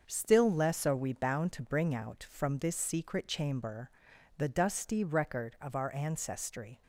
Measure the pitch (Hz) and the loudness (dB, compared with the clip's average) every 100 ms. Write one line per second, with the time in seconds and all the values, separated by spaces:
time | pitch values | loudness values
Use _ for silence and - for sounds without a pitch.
0 | - - - 220 233 160 156 - 151 135 | -6 -8 6 8 8 4 2 2 2 2
1 | 131 127 127 139 175 - 120 143 165 120 | 0 0 0 2 0 -4 -2 2 2 0
2 | 110 113 - - 143 139 165 - - 165 | -4 -10 -16 -2 -2 0 -2 -2 -2 -2
3 | - 190 - - 147 135 117 107 123 _ | -2 -6 -4 -4 -2 -2 -4 -8 -12 _
4 | - - - - 147 147 190 - - 214 | -20 -20 -20 -4 -2 2 0 0 -4 -2
5 | 185 156 147 127 117 - 143 135 131 135 | 2 0 0 -4 -6 -8 -6 -4 -2 -2
6 | 151 160 - 90 - - 104 127 | -2 -2 -4 -6 -8 -10 -12 -16